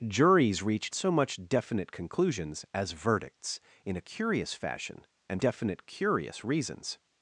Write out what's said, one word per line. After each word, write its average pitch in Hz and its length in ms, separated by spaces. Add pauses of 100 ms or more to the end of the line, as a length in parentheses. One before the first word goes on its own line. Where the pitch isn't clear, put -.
Juries 113 560
reach 107 300
so - 160
much 135 380
definite 113 420
conclusions 90 840
as 95 160
verdicts, 92 680 (260)
in 95 100
a 87 40
curious 196 520
fashion - 540 (240)
and 95 100
definite 110 420
curious 139 640
reasons. 120 560 (240)